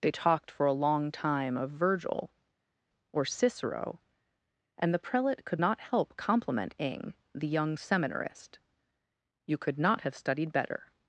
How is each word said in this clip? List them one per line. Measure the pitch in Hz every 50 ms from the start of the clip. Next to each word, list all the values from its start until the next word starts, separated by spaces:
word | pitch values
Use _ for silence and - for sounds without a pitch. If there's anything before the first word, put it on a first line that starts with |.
They | - 160
talked | 147 - - 170 165 151 _ -
for | - - 143
a | 143 139
long | 135 143 147 151 147 147 147
time | 147 - - 151 147 139 135 131 127
of | 123 131 139
Virgil, | 147 147 175 185 196 180 - - - - - - _ _ _ _ _ _ _ _ _ _ _ _ _ _ _ _
or | - 151 135
Cicero, | - - - 247 247 - - - 117 - 57 - - - - _ _ _ _ _ _ _ _ _ _ _ _ _ _ _
and | - - 170 170
the | 175
prelate | - - - 254 254 277 269 - _
could | - - 160
not | 170 190 220 -
help | - - - 220 151 _ -
compliment | - - - 214 240 - - 131 110 95 - -
ing | - 156 135 - - - - - _ _ _
the | _ 147 151 151
young | 151 156 156 156 156
seminarist. | 151 - - 196 180 156 131 - - - - - - - - - - _ _ _ _ _ _ _ _ _ _ _ _ _ _ _ _ _
You | - 151
could | 143 - 151 139 143
not | 156 190 226 -
have | - 147 -
studied | - _ - 135 147 160 160
better." | - 139 120 - - - - _ _ _ _